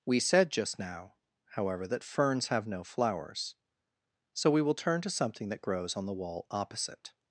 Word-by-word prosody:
We 125 -1 +4
said 180 +7 +7
just - - -1
now, 90 -2 -9 0.4
however, 95 -2 -2
that 125 - -3
ferns 135 -4 +2
have 115 -4 +1
no 95 -5 -6
flowers, - - -2 0.8
so 155 - +4
we 155 0 +6
will 150 0 +3
turn 170 +2 +1
to 200 +2 -3
something 110 - -2
that 110 - -5
grows 90 -3 -2
on 100 -1 -4
the 100 -1 -5
wall 85 -2 -7
opposite. 100 -1 -4
105 Hz, 180 wpm, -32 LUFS, 95-145 Hz, 0.8 s, said